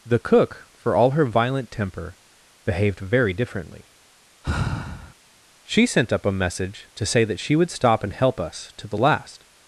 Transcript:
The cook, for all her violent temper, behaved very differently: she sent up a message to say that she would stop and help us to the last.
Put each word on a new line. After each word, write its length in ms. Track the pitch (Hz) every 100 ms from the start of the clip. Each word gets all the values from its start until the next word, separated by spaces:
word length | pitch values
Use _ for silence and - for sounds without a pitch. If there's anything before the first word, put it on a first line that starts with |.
The 160 | 113 117
cook, 460 | - 233 - - -
for 220 | _ 120
all 160 | 92 123
her 140 | 147
violent 440 | 135 113 120 135 220
temper, 480 | - 98 - 85 - _ _ _ _
behaved 340 | - 90 104 92
very 340 | 95 123 113
differently: 600 | 90 123 101 82 - - _ _ _ _ _ - - - - - - - - _ _ _ _
she 240 | - -
sent 280 | 240 170 123
up 120 | 98
a 60 | 104
message 560 | 95 90 - 95 - -
to 100 | -
say 200 | 110 123
that 160 | 110 92
she 160 | - 151
would 120 | 175
stop 320 | - 120 110
and 120 | 104
help 260 | - 131 -
us 320 | 82 - - -
to 100 | 104
the 100 | 104
last. 480 | 135 131 - - _ _